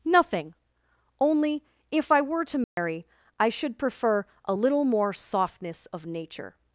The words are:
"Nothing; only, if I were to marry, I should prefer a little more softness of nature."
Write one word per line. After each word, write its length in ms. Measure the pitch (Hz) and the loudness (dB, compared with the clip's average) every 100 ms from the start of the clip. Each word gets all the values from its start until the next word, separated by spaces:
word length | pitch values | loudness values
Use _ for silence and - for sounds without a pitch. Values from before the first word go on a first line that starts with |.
"Nothing; 520 | 320 349 330 185 156 - _ _ _ _ _ _ | 4 4 4 -4 -6 -18 _ _ _ _ _ _
only, 440 | 294 311 302 302 _ _ _ | 2 4 2 -2 _ _ _
if 200 | 311 - | -4 2
I 100 | 294 | 2
were 240 | 277 330 | 2 -4
to 120 | 330 277 | -4 -4
marry, 480 | 240 - 170 165 - _ _ _ | -4 -4 -4 -6 -12 _ _ _
I 100 | 226 | 0
should 280 | - 294 226 | 0 -6 -2
prefer 480 | 269 - 233 208 - _ - | -4 0 2 2 -2 _ -4
a 80 | |
little 340 | 196 247 285 | 0 2 2
more 280 | 277 220 202 | 2 2 0
softness 720 | 185 - 196 180 - 175 170 - | -4 -4 -2 -2 -4 -12 -12 -12
of 180 | 175 | -12
nature." 520 | 165 165 160 - - _ _ | -8 -10 -10 -12 -14 _ _